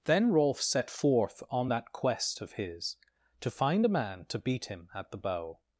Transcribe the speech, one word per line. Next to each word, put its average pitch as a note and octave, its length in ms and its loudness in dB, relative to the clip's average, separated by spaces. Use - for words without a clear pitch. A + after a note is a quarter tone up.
Then G#3 260 4
Rolf D3 300 4
set - 280 0
forth B2 600 2
on B2+ 220 0
that A#2+ 240 -2
quest - 480 -2
of G2 120 -10
his, F2 440 -6
to B2 100 -2
find E3+ 360 2
a A#3+ 40 4
man G#2 380 -2
to - 120 -6
beat B2+ 280 -2
him F2 280 -12
at G2 180 -10
the G#2 60 -10
bow. E2+ 420 -4